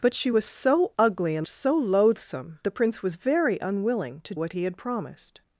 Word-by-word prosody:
But 245 0 +4
she 255 - 0
was 220 -2 +3
so 300 +8 +2
ugly 185 -8 +3
and 155 +1 -3
so 275 - 0
loathsome 200 - +1
the 200 - -1
Prince 230 0 -1
was 185 -3 -3
very 270 - +1
unwilling 195 - -3
to - - -10
what 165 +2 -5
he 180 -1 -3
had 185 0 -4
promised. 245 -1 -8
205 Hz, 195 wpm, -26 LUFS, 180-245 Hz, -, But